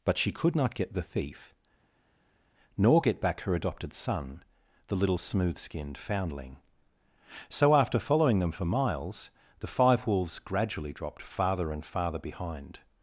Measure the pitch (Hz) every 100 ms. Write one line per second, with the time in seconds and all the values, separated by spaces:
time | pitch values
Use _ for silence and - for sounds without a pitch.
0 | - 90 104 - 170 160 131 - 95 95
1 | - 107 73 - - _ _ _ _ _
2 | _ _ _ _ _ _ _ - 104 160
3 | 123 92 90 - - 87 90 - 78 -
4 | - 92 67 73 _ _ _ _ - 98
5 | 98 90 - 101 90 78 - 78 73 69
6 | - 101 90 71 65 65 _ _ _ _
7 | _ _ _ - - - 147 147 127 117
8 | - 156 151 101 87 - 85 117 131 76
9 | 80 - - _ _ _ - - 127 120
10 | - 98 87 - - 95 110 - 73 73
11 | 73 - - - 92 92 82 78 78 92
12 | 85 78 78 - 90 76 71 - _ _